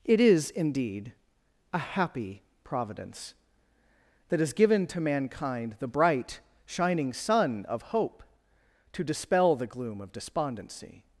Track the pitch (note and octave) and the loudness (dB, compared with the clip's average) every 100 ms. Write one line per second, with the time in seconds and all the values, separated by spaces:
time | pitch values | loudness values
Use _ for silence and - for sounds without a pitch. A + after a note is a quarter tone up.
0 | - A3 A#3+ E3+ C#3 - D#3 C3+ A#2+ G2+ | 4 6 8 8 4 -2 -2 0 -4 -6
1 | A2 - _ _ _ _ _ F3 - G3+ | -10 -18 _ _ _ _ _ -6 -2 -2
2 | E3+ C3+ G2 G2 _ _ - C3 A2 G2 | -2 -2 -8 -10 _ _ -6 -4 -4 -8
3 | F#2+ - - _ _ _ _ _ _ _ | -12 -14 -18 _ _ _ _ _ _ _
4 | _ _ _ E3 D#3 - G#3+ G#3+ F3 F3+ | _ _ _ 0 0 4 4 4 0 -2
5 | D#3 C#3+ C3+ - C#3+ B2 A#2 G#2+ B2+ C#3 | -2 -2 -4 -6 -6 -4 -8 -8 -6 2
6 | E3+ C3+ - - _ _ - - F3+ E3+ | 4 2 -4 -14 _ _ -12 -2 0 0
7 | C3+ A#2+ - A3+ D#3+ A2 F#2+ A#2 - A3+ | -2 -4 0 2 2 -2 -4 -6 -2 -2
8 | E3+ - - _ _ _ _ _ _ - | -2 -6 -20 _ _ _ _ _ _ -8
9 | D3+ D3 - F#3 F3+ C3+ B2 B2 A#2+ G2+ | -4 -6 0 4 4 4 -2 -6 -8 -8
10 | G2 - - D#3+ D3 A2 - - - - | -10 -12 -8 -4 -4 -6 -12 -14 -16 -20
11 | _ _ | _ _